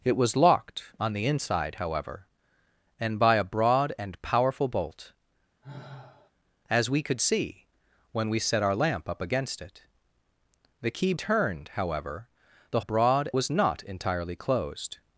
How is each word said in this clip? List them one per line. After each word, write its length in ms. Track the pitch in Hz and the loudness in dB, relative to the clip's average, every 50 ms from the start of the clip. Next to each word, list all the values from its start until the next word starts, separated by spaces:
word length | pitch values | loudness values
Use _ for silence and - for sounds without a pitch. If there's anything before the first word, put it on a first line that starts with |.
| _ | _
It 140 | 127 113 | 0 2
was 180 | 117 123 113 - | 2 2 2 4
locked 480 | 131 156 180 147 - - - _ - - - - - | 6 6 6 6 4 0 -10 _ -14 -14 -14 -8 -4
on 140 | 107 110 104 | -4 -2 -2
the 120 | 104 104 | -2 0
inside, 500 | 135 151 139 - - 101 85 76 76 - | 0 -2 -2 -2 -2 -2 -2 -2 -4 -4
however, 520 | - 90 82 80 76 - - - 98 - _ _ _ _ _ _ _ _ _ _ _ _ _ _ _ | -6 -6 -4 -4 -4 -6 -6 -12 -14 -16 _ _ _ _ _ _ _ _ _ _ _ _ _ _ _
and 200 | 117 110 110 104 | -6 -4 2 4
by 160 | 117 113 113 | 6 6 6
a 80 | 107 95 | 4 2
broad 500 | 92 - 107 110 117 123 135 143 143 - - | 0 0 2 4 4 4 4 2 -2 -4 -8
and 220 | 101 98 90 _ | -8 -10 -10 _
powerful 460 | - - - 120 127 131 131 - 143 | -4 0 2 4 4 2 2 0 -2
bolt, 440 | 127 - 98 82 78 - - - - _ _ _ _ _ _ _ _ _ _ _ 139 135 131 131 135 - - - - - - - _ _ _ _ _ _ _ _ _ | 0 0 -2 -2 -2 -8 -16 -20 -20 _ _ _ _ _ _ _ _ _ _ _ -16 -16 -16 -16 -16 -18 -18 -18 -20 -20 -20 -20 _ _ _ _ _ _ _ _ _
as 200 | 107 117 117 120 | 2 2 2 2
we 120 | 135 156 | 0 -2
could 180 | 151 - 135 117 | 0 -2 -2 0
see 460 | - - 220 214 131 82 - - _ _ _ _ _ _ _ _ _ _ | 2 0 0 0 0 -4 -8 -16 _ _ _ _ _ _ _ _ _ _
when 180 | - 113 110 110 | -2 -2 0 2
we 100 | 110 110 | 0 0
set 220 | - - - 107 | 0 2 2 2
our 120 | 104 98 98 | 2 2 2
lamp 340 | 110 143 165 127 87 - - | 2 0 0 0 -4 -4 -6
up 140 | 87 - | -6 -4
against 400 | 92 90 127 131 139 135 - - | -2 -2 -2 -2 -2 -4 -8 -10
it. 220 | - 90 _ - _ _ _ _ _ _ _ _ _ _ _ _ _ _ _ _ _ _ _ _ | -12 -16 _ -20 _ _ _ _ _ _ _ _ _ _ _ _ _ _ _ _ _ _ _ _
The 80 | - 117 | -6 -6
key 240 | - - 185 190 180 | -2 0 0 0 0
turned, 560 | - - - 220 226 185 113 87 73 73 - - | -2 -2 -2 0 0 0 0 -2 -6 -10 -8 -4
however, 520 | 104 95 87 78 76 73 71 73 87 120 _ _ _ _ _ _ - _ _ | -2 -2 0 -2 -4 -4 -6 -8 -10 -12 _ _ _ _ _ _ -20 _ _
the 100 | - 117 | -2 -2
broad 500 | 101 - 107 110 117 123 131 139 147 - | -2 2 2 4 4 4 4 2 0 0
was 180 | - 131 127 - | -2 -2 -2 0
not 340 | 143 190 202 113 76 - - | 0 2 2 2 0 -2 -8
entirely 520 | - 98 90 - 98 90 87 85 87 87 | -10 -10 -4 -2 -2 -2 -2 -2 -4 -6
closed. 640 | - - - 131 117 80 71 - - - - - _ _ _ _ | -6 -2 0 0 0 0 -4 -6 -10 -12 -12 -14 _ _ _ _